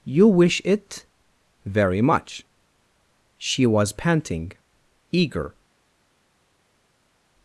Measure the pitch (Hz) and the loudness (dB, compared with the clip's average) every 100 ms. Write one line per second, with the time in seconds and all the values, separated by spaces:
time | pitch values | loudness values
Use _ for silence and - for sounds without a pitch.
0 | - 139 220 180 175 - - 208 _ - | -2 4 4 6 2 0 -2 -4 _ -20
1 | _ _ _ _ _ _ - 101 98 92 | _ _ _ _ _ _ -6 -2 0 2
2 | 127 135 - - _ _ _ _ _ _ | 0 0 -4 -20 _ _ _ _ _ _
3 | _ _ _ _ - - 123 107 104 - | _ _ _ _ -8 0 2 2 0 -2
4 | 170 160 - 82 87 - _ _ _ _ | -2 -2 -2 -8 -8 -14 _ _ _ _
5 | _ 175 160 87 69 _ _ _ _ _ | _ -2 -2 -4 -10 _ _ _ _ _
6 | _ _ _ _ _ _ _ _ _ _ | _ _ _ _ _ _ _ _ _ _
7 | _ _ _ _ | _ _ _ _